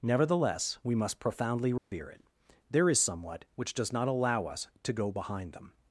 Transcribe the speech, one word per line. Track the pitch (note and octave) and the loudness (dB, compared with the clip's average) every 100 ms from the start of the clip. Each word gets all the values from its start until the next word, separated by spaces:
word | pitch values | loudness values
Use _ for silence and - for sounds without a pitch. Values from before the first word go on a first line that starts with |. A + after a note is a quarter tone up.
Nevertheless | A#2 B2 D#3 F3 C3 E2 - - | 2 4 4 4 2 0 -4 -4
we | A#2+ | -2
must | A#2 G#2 - | 0 0 0
profoundly | A#2+ - A#2 A#2+ B2+ | -4 -2 -2 0 0
revere | B2 _ F2 - | -2 _ -10 -10
it. | - _ _ _ - _ | -16 _ _ _ -20 _
There | D3 F3 | 4 4
is | D3 | 4
somewhat | - E2+ F2 - - | 2 -2 -8 -12 -12
which | - A#2+ | -8 -4
does | - A2 | -2 -2
not | B2 B2+ | 0 0
allow | B2+ B2 A#2 | 2 2 2
us | F#2+ - - _ | -2 -8 -12 _
to | - | -4
go | A2+ G#2 | -2 -2
behind | G2 F#2 G2 F2+ | -2 -6 -6 -6
them. | - - _ _ | -12 -18 _ _